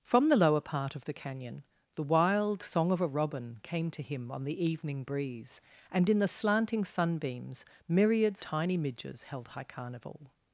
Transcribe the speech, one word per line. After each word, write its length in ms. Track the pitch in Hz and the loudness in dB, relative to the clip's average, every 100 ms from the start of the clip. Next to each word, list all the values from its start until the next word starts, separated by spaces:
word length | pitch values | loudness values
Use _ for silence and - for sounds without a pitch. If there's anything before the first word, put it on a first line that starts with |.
From 260 | - 247 302 | 4 4 6
the 60 | |
lower 260 | 269 165 151 | 6 6 4
part 340 | - 147 135 | 0 -4 -4
of 100 | 143 | -6
the 80 | - | -10
canyon, 500 | 143 139 131 123 139 - _ _ | -8 -8 -8 -10 -12 -16 _ _
the 80 | - | -8
wild, 600 | 147 160 175 208 208 202 | 2 4 6 4 0 -2
song 280 | - 170 170 | -2 2 2
of 100 | 175 | 2
a 60 | 170 | 0
robin 520 | 139 151 143 120 113 | 0 -2 -4 -10 -12
came 280 | - 170 165 | -6 -4 -4
to 120 | - | -6
him 280 | 135 139 120 | -6 -6 -6
on 140 | 135 | -6
the 180 | 135 180 | -6 0
evening 400 | 170 160 151 139 | 0 0 -4 -6
breeze, 580 | 131 143 139 120 117 - _ - _ | -4 -4 -4 -8 -14 -20 _ -20 _
and 180 | 185 180 | 2 4
in 100 | 208 | 4
the 80 | 202 | 2
slanting 580 | - 214 214 220 220 | 0 2 2 2 -2
sunbeams 800 | 190 - 170 165 143 123 127 131 - - - | -2 0 0 0 -4 -6 -10 -12 -14 -20 0
myriads 560 | 175 214 226 214 196 | 4 4 4 2 0
tiny 380 | - 156 175 185 | -4 -2 0 0
midges 460 | 143 117 135 131 | -2 -4 -10 -10
held 260 | - 135 120 | -10 -10 -10
high 140 | 131 | -14
carnival. 680 | 135 - 123 123 - - 139 _ _ | -12 -10 -10 -10 -12 -14 -20 _ _